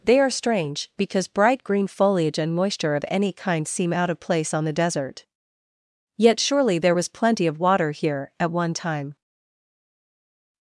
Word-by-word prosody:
They 240 +4 +6
are 270 -1 +4
strange 185 - -2
because 195 -2 -1
bright 240 +6 +3
green 200 -1 0
foliage 180 -6 +1
and 160 +1 -2
moisture 175 -5 -1
of 145 - -3
any 195 +2 0
kind 170 -3 -3
seem 175 -2 -1
out 175 0 0
of 170 -2 -4
place 165 -3 -2
on 155 0 -1
the 155 - -2
desert. 150 -5 -3 0.9
Yet 225 0 +5
surely 270 -11 +2
there 175 0 +3
was 175 -1 0
plenty 225 -7 +1
of 155 0 -3
water 180 -4 +3
here 150 -3 -4
at 170 -1 0
one 170 -1 -1
time. 150 -4 -5
175 Hz, 170 wpm, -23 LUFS, 155-200 Hz, 0.9 s, They